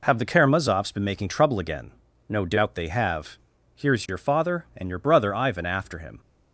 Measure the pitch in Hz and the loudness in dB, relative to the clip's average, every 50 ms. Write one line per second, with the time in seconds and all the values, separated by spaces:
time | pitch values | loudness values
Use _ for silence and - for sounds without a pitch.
0 | - - 135 110 120 - - 175 151 139 143 175 147 117 98 95 101 - - 101 | 2 2 2 2 0 2 4 4 6 6 4 2 2 2 0 0 -2 -4 -4 -4
1 | 101 101 98 - 104 92 - - 147 151 127 98 87 82 78 69 58 60 - _ | -2 -2 -2 -4 -6 -6 2 2 2 4 4 -2 -2 -4 -6 -8 -10 -16 -20 _
2 | _ _ _ _ _ - 107 104 95 85 98 104 107 104 - 90 85 82 85 120 | _ _ _ _ _ -4 -2 -2 0 2 2 2 2 0 -2 -6 -6 -4 -2 -2
3 | 113 92 85 78 76 - - _ _ _ _ _ _ _ _ _ - 143 131 107 | 0 0 -2 -4 -6 -12 -20 _ _ _ _ _ _ _ _ _ 0 0 0 0
4 | - - 92 - - - 143 160 160 175 175 170 - - - - 92 90 90 90 | 0 -6 -8 -4 -2 0 0 0 0 -2 -4 -6 -8 -14 -14 -10 -8 -6 -6 -4
5 | - 139 165 151 107 101 98 110 131 135 107 90 85 87 90 95 - - 90 78 | 2 4 4 4 4 2 0 0 -2 -2 -2 -2 -4 -4 -4 -4 -6 -8 -12 -12
6 | 80 62 55 - _ _ _ _ _ _ | -12 -14 -16 -18 _ _ _ _ _ _